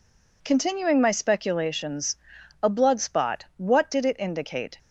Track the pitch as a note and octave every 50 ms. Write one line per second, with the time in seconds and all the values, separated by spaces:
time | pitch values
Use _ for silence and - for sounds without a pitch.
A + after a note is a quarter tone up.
0 | _ _ _ _ _ _ _ _ _ - C#4 C4 - F4+ F#4+ G4 F#4 E4+ D4+ C4+
1 | B3 A3+ G3+ - - A3+ G#3 - - G3 F3+ E3+ D#3+ D#3+ D#3 - - D3+ C#3+ D3
2 | C#3+ - - _ _ - - - - - _ _ - G#3+ G3+ A#3 B3+ C4+ C4+ G#3+
3 | - - - D#3+ C3 A#2+ A2+ - - _ _ - F#3 F#3+ A#3+ D4 D#4 _ - C#4
4 | B3 C4 A#3 - G3+ F#3 E3+ D#3 D3 - D#3 B2+ A#2 - - - _ _